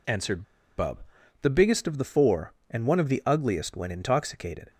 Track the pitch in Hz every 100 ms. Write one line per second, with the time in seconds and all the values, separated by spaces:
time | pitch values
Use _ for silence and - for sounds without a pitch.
0 | - 107 - 92 98 _ _ - 80 60
1 | - _ _ _ 143 135 208 226 - 147
2 | 131 151 135 85 87 _ _ 117 117 180
3 | 147 131 - 156 131 85 - - 90 90
4 | 90 135 - - 87 78 -